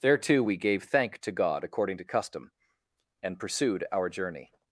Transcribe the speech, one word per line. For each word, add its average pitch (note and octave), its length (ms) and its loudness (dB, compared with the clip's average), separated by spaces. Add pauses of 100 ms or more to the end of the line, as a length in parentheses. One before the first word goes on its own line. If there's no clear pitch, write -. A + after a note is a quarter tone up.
There C#3 160 6
too C#3 260 4
we G#2 140 2
gave G2+ 280 0
thank B2+ 360 0
to G#2+ 120 -6
God E2+ 340 0
according G2 320 -2
to - 80 -14
custom - 460 -6 (680)
and F#2 180 -8
pursued G2+ 540 -2
our F#2 160 -2
journey. E2+ 440 -8 (200)